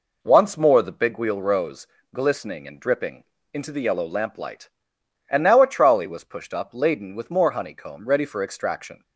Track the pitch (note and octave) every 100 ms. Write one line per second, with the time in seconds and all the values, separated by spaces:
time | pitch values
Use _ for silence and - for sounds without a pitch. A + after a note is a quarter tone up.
0 | _ _ - D3+ G3+ D#3 D#3 B2+ F2+ -
1 | A#2 G#2+ A2+ G2+ G2 G2 E2 C#2 - _
2 | _ - C#3 C#3 G#2+ D#2+ C#2+ C#2+ B2+ A#2+
3 | F2 B1+ _ _ _ C#3+ C#3+ C#3+ A2+ F2
4 | E2 F2+ G#2+ - C#2+ G#1+ - _ _ _
5 | _ _ _ C#3+ E3+ B3 C4 - D3 A2
6 | F#2 G2+ _ G2+ - F2 F#2+ A#2+ D#3 B2+
7 | G2 G2+ A#2 F3 E3 A2+ F2+ C#2+ E2 D2
8 | A2 C#3+ C#3+ G#2+ G2 - G2 D#2+ - -
9 | _